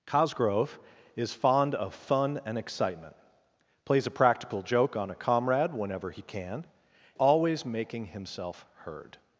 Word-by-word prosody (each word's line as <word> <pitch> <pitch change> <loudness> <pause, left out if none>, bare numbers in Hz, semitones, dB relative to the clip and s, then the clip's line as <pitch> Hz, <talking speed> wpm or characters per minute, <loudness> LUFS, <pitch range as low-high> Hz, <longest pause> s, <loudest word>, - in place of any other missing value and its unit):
Cosgrove - - +1 0.4
is 115 -1 -3
fond 135 +4 +4
of - - -5
fun 140 +1 0
and 110 +2 -4
excitement, 85 -8 -4 0.7
plays 135 -2 +3
a - - -3
practical 120 -5 +3
joke 120 +7 +2
on 100 -3 -3
a 90 - -9
comrade 130 +7 +2
whenever 95 -4 -5
he - - -14
can, 105 - -9 0.5
always 155 +3 +4
making 115 -1 -5
himself 90 -4 -10 0.2
heard. - - -14
120 Hz, 135 wpm, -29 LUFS, 100-135 Hz, 0.7 s, fond